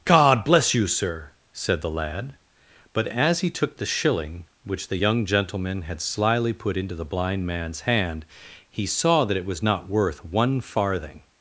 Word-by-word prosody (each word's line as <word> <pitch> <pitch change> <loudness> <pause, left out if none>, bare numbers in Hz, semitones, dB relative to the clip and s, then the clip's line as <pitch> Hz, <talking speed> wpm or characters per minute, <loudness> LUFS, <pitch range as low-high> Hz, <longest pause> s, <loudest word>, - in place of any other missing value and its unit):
"God 140 -9 +7
bless 165 +2 +6
you, 110 -5 +2
sir," 80 -3 -2 0.2
said - - -1
the - - -4
lad; 80 - -6 0.6
but 110 - 0
as 160 +9 +2
he 180 -3 0
took - - -3
the - - -5
shilling 80 +2 -1 0.2
which - - -6
the 95 - -4
young 105 +4 +2
gentleman 95 -1 -1
had 80 0 -9
slyly 115 +7 +1
put 100 -3 -5
into 95 -1 -4
the 85 0 -7
blind 90 +3 -3
man's 85 -2 -5
hand, 85 -9 0 0.4
he 105 - -5
saw 165 - +3
that 100 -3 -1
it 90 - -4
was 95 +1 -6
not 100 -4 0
worth 105 -2 -1
one 120 +9 +1
farthing. 95 -9 -3
95 Hz, 180 wpm, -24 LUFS, 85-115 Hz, 0.6 s, God